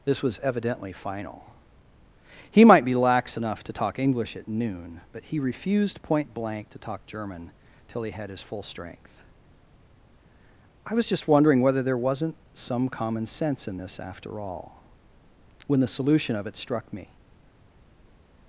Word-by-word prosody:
This 140 0 -1
was 125 -8 -1
evidently 120 -6 -3
final. 100 +2 -11 0.9
He 220 +2 +10
might 200 - +12
be 125 0 0
lax 125 -1 +3
enough 110 -5 -4
to - - -10
talk - - -3
English 130 -4 0
at - - -14
noon, 90 -7 -6
but 115 - -15
he 155 - -4
refused 190 +10 -1
point 150 -2 -1
blank 110 -2 -7
to - - -18
talk - - -11
German 95 -6 -11 0.4
till 120 - -7
he 110 - -6
had 105 +1 -11
his 95 -2 -11
full - - -10
strength. - - -15 1.6
I - - -8
was 235 0 +2
just 190 -8 -2
wondering 145 -3 +7
whether 135 0 +3
there 130 0 0
wasn't 135 +6 -2 0.2
some 125 +1 -2
common 115 -3 -4
sense 135 +3 -3
in 95 -4 -7
this 90 0 -8
after 95 +3 -12
all, 95 -5 -12 0.8
when 140 -2 +3
the 130 - +3
solution 145 -3 +1
of 100 +1 -7
it 105 - -10
struck - - -6
me. - - -13
120 Hz, 160 wpm, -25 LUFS, 105-140 Hz, 1.6 s, might